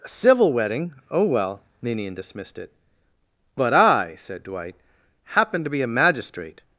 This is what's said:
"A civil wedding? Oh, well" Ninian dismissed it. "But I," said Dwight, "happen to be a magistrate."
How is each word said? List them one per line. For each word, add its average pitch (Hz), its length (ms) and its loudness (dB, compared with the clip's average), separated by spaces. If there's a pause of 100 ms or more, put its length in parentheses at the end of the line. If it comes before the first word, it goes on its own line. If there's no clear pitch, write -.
"A - 60 -14
civil 247 440 4
wedding? 120 400 -2 (160)
Oh, 170 140 2
well" 101 380 0 (200)
Ninian 107 320 -6
dismissed 92 440 -12
it. 90 140 -14 (840)
"But 123 180 0
I," 135 420 4
said - 280 -14
Dwight, 92 320 -10 (480)
"happen 202 400 0
to 147 60 -6
be 139 120 -2
a 127 40 0
magistrate." 117 760 -2 (160)